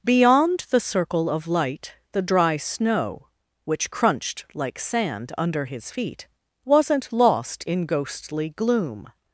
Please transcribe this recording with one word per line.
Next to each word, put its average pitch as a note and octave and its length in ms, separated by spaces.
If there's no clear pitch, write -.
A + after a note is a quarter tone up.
Beyond B3+ 680
the B3+ 80
circle E3+ 500
of D#3 180
light D3+ 460
the G3 120
dry E3+ 340
snow, F3 720
which - 260
crunched - 640
like C3+ 260
sand C3 580
under D#3 280
his B2 260
feet, - 380
wasn't C#4+ 480
lost A3+ 520
in F3 220
ghostly D#3 640
gloom. D#3+ 600